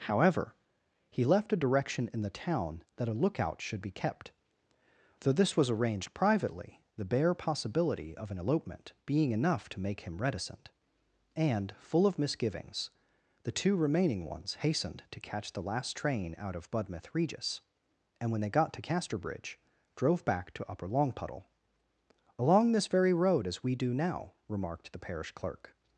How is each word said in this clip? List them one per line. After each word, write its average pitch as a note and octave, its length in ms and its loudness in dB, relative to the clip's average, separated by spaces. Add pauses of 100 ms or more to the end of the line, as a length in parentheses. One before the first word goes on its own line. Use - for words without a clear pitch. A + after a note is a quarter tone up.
'However, D3 500 2 (560)
he B2 140 0
left G3 280 4
a F3 100 0
direction C3 480 0
in A2+ 120 -2
the G2+ 120 -4
town F2 480 -4 (120)
that A#2 140 -2
a A2+ 40 -2
lookout A2+ 480 0
should G#2 200 -6
be G2+ 100 -8
kept, - 400 -6 (880)
though C3+ 140 2
this F3+ 240 4
was C3 120 4
arranged A2 440 0
privately, F3 680 0 (140)
the G#2+ 100 -4
bare C#3+ 300 2
possibility A2+ 800 -2
of G#2 140 -8
an F#2+ 80 -4
elopement F#2+ 540 -2 (120)
being C#3+ 280 2
enough A#2+ 380 0
to F#2+ 100 -8
make G2 200 -4
him E2+ 200 -8
reticent; - 480 -4 (680)
and, A#2 440 0
full F3+ 280 2
of F#3 100 2
misgivings, - 760 -4 (520)
the A#2+ 80 -4
two G3 240 2
remaining D3+ 500 2
ones D#2+ 380 -8
hastened F#2 480 -2
to - 80 -12
catch - 320 -8
the G2 120 -6
last G#2+ 340 -4
train G#2 400 -2
out G2 180 -6
of E2+ 160 -8
Budmouth F2+ 420 -6
Regis; - 480 -4 (600)
and A2+ 100 0
when A2 100 0
they G#2 100 0
got D3+ 240 2
to - 60 -10
Casterbridge - 760 -4 (400)
drove - 280 2
back G2 280 0
to - 180 -8
Upper F2+ 160 -8
Longpuddle.' A2+ 580 -2 (960)
'Along G3 320 6
this G#3+ 160 4
very F#3 260 4
road E3+ 360 4
as - 160 -6
we B2+ 100 2
do B2 180 0
now,' C#3+ 380 -2 (160)
remarked F#2+ 460 -4
the F2+ 60 -12
parish E2 340 -6
clerk. - 420 -8 (220)